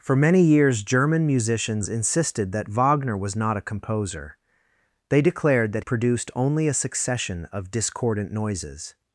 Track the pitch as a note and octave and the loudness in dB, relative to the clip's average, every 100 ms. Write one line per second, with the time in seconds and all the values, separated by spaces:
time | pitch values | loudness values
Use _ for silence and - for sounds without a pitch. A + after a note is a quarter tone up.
0 | - C3+ D3+ F#3 E3+ D3+ C#3+ A2+ G2+ B2+ | 2 4 6 6 6 6 6 2 0 2
1 | D3 D#3+ D#3 C3+ A2+ A2+ - G#2+ F2+ A2+ | 4 2 2 2 0 -2 -2 -2 -2 -2
2 | G#2+ E3 D#3+ - F#2+ G#2 G2+ G#2 C3 D3 | 0 0 -2 -2 -4 -4 -4 0 2 2
3 | C3+ G2+ G2+ G#2+ A2 G#2 - G#2 - A2 | -2 -4 -4 -2 -2 -2 -6 -8 -4 -4
4 | G2+ E2 D2 - _ _ _ _ _ _ | -4 -6 -12 -18 _ _ _ _ _ _
5 | _ C#3 D3 - D#3 B2+ A2 A2 - A#2+ | _ 4 4 2 2 2 2 -2 -4 0
6 | A#2+ A#2+ - - C3+ D3+ D#3 C3+ C3 - | 2 0 -2 -2 0 0 0 -2 -4 -4
7 | - B2 - F2 D#2+ G2 F#2 A2+ - - | -4 -4 -4 -8 -8 -10 -6 -6 -6 -2
8 | A#2+ G#2 G2+ G#2+ G#2+ F#2+ D2+ C#2 - _ | -2 -2 -4 -4 -4 -6 -8 -14 -18 _
9 | _ | _